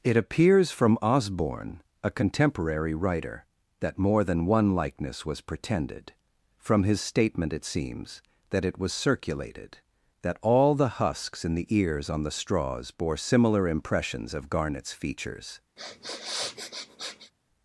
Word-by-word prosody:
It 120 -2 +4
appears 175 - +6
from 115 -2 +4
Osborne, 100 - -1 0.2
a - - +1
contemporary 80 - +1
writer, 85 -1 -3 0.4
that - - -4
more 105 +2 +4
than 85 -3 -1
one 105 -2 +5
likeness 85 -6 -4
was - - -5
pretended. - - -6 0.4
From 105 -2 +3
his 105 0 +2
statement 100 - 0
it 75 - -6
seems, 60 -3 -7 0.3
that 95 -1 0
it 90 - -3
was 95 -2 -2
circulated, - - -3 0.5
that 85 0 -3
all 130 +7 +6
the 140 -6 +1
husks - - -2
in 85 -2 -1
the 85 0 -2
ears 85 -10 +1
on 75 -2 -3
the 75 - -5
straws 65 -2 -3
bore 80 -3 -3
similar 110 -2 +4
impressions 80 -2 -3
of - - -7
Garnet's 75 -5 -3
features. - - -8
95 Hz, 135 wpm, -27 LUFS, 80-110 Hz, 0.5 s, appears